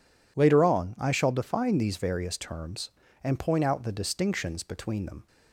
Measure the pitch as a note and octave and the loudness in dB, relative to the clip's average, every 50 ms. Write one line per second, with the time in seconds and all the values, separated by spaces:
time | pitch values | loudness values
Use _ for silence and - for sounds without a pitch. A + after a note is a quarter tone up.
0 | _ _ _ _ _ _ _ C#3 D3 D3+ D3 D3 D#3+ F3+ C#3+ F#2 F2 F#2 - - | _ _ _ _ _ _ _ 4 6 8 8 8 8 6 4 2 0 -4 -6 -4
1 | B2 C3+ C#3+ - - C3 B2+ B2+ A#2+ - - A3+ B3 B3+ G#3+ C#3+ A2+ G#2 F2+ - | -2 -2 0 2 2 2 2 0 -4 -2 -2 -2 0 2 2 2 2 0 -2 -2
2 | - F#2 F2+ F2+ F2+ F2+ - - - - E2 D#2+ D#2+ E2 G2+ - - - _ _ | -2 -2 0 -2 -2 -4 -6 -8 -8 -10 -8 -8 -8 -8 -8 -10 -12 -12 _ _
3 | _ _ _ _ - C3 C3+ C3 - E3 D#3+ D#3+ D3+ C3+ C#3 - A#2+ A#2 G2 G2+ | _ _ _ _ -4 -2 -2 -2 0 0 0 2 2 2 0 0 -2 -6 -6 -4
4 | G2 - - - F3+ G3+ F#2 - - F2 E2 E2+ - - F#2 - - A2+ A2 G#2 | -6 -6 -4 -2 -2 -2 -2 -2 -4 -6 -6 -8 -10 -10 -12 -8 -6 -6 -4 -4
5 | F#2+ - - - - _ _ _ _ _ | -4 -6 -10 -14 -18 _ _ _ _ _